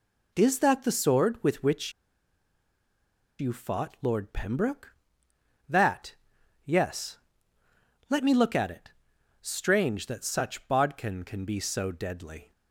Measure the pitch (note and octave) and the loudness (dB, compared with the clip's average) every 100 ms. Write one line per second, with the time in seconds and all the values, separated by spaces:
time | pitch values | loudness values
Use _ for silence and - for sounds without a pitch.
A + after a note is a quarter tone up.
0 | _ _ _ - A#3+ C4 C#4+ C4 B3+ - | _ _ _ 2 2 4 2 4 0 0
1 | D#3 B2+ G3+ A#3 D3+ - C#3 D#3+ - - | 2 4 2 2 -2 2 0 0 -6 -14
2 | _ _ _ _ _ _ _ _ _ _ | _ _ _ _ _ _ _ _ _ _
3 | _ _ _ - C3+ A#2 - G2 D#3 - | _ _ _ -6 -4 -4 -6 -4 -4 -4
4 | B2+ G#2+ G2+ - G2 B2+ A#3 C#4+ - _ | -2 -2 -4 -6 -4 -2 -2 -4 -16 _
5 | _ _ _ _ _ _ - E3+ F3+ - | _ _ _ _ _ _ 0 4 4 0
6 | - _ _ _ _ _ - F3 D3 - | -16 _ _ _ _ _ -2 0 0 -4
7 | - - _ _ _ _ _ _ _ _ | -12 -16 _ _ _ _ _ _ _ _
8 | _ C#4+ C4+ B3 A3+ C#3 F#2 E2+ - _ | _ 0 4 4 4 2 -4 -8 -20 _
9 | _ _ _ _ - - - G3+ D#3+ G2+ | _ _ _ _ -10 -4 2 2 2 -2
10 | - A2+ - - A#2+ - _ C3 C#3+ - | -8 -10 -4 -4 -4 -8 _ 0 2 -2
11 | A2+ F#2 F2+ G2+ F#2+ G2+ - - F#2+ F2 | -8 -8 -8 -8 -4 -4 -4 -4 -4 -4
12 | F#2 F2+ D#2 D#2 - _ _ | -8 -8 -12 -16 -18 _ _